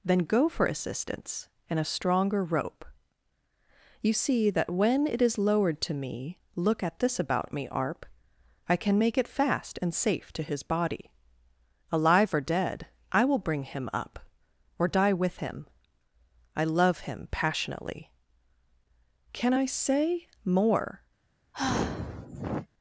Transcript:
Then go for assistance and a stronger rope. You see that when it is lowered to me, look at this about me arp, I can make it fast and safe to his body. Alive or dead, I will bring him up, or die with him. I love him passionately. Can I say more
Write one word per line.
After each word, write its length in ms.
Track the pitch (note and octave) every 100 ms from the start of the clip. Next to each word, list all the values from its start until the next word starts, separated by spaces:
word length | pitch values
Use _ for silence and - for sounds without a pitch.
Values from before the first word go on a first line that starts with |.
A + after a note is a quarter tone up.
Then 160 | F3+ F#3
go 300 | E3 A3 D#4+
for 160 | -
assistance 800 | - D3 - - - - - - - _ _
and 100 | D#3+
a 60 |
stronger 580 | D#3 - F3+ F#3 G3 G3+
rope. 420 | E3+ D#3+ F#2 _ - - _ _ _ _ _ _ _ _ - _
You 120 | G#3+
see 360 | A3 - B3 G#3+
that 220 | F3+ -
when 340 | F3 G#3+ C4+
it 160 | D4 A#3+
is 160 | A#3+ A3+
lowered 420 | G3+ G#3+ F#3+ D3+
to 120 | -
me, 460 | C#3+ C3+ B2 C3+ - _
look 260 | - F3+ A3+
at 180 | E3+ _
this 200 | B3 -
about 340 | D3+ B2 -
me 140 | C#3+ C3+
arp, 380 | C3 C3 - - - _ _ _ _ -
I 80 |
can 240 | F3+ G3+ G3+
make 200 | A3+ B3+
it 100 | B3
fast 520 | - C#4 A#2+ - -
and 120 | F3
safe 380 | - A3 E3+ -
to 100 | -
his 200 | D3+ C#3+
body. 480 | - E3 E3 - - _ _ _ _ _ _ _ _
Alive 420 | D#3+ D#3+ F3+ G#3+
or 80 | D3+
dead, 460 | C3+ E3+ E3+ - - _ _
I 140 | G3
will 140 | C4 C4+
bring 240 | F3 D3+
him 260 | C3+ C#3+ B2+
up, 280 | A#2+ - - - _ _ _ _ _
or 100 | F3
die 260 | F#3+ G3+
with 240 | F#3 F3+ -
him. 300 | D3+ C#3 D3+ _ _ _ _ _ _ _ _
I 80 | -
love 360 | D#3+ D#3+ F3+ F3
him 280 | - B2 -
passionately. 800 | - D#3 - - - - - - _ _ _ _ _ _ _ _ _ _ _ _
Can 200 | - B3
I 140 | B3+ C4+
say 600 | - - C#4 D#4+ F4 - _
more 640 | F#3 F3+ A3 F#3+ - - _ _ _ _ _ - C4+ - - - - - - - - - - _